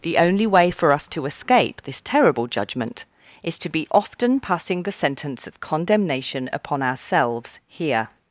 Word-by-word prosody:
The 165 0 -2
only 185 +6 +4
way 180 -4 +6
for 155 - +3
us 140 +1 +1
to - - -4
escape 230 - +2
this 135 - -8
terrible 255 - +3
judgment 100 -4 -5 0.4
is 170 -1 -3
to 175 - -2
be 160 -2 -3
often 245 +5 +2
passing 180 -4 -2
the 200 - -4
sentence 140 -7 -2
of - - -18
condemnation 155 -7 -1
upon 145 -2 -4
ourselves 125 -2 -1
here. 115 -9 -2
160 Hz, 160 wpm, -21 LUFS, 130-190 Hz, 0.4 s, way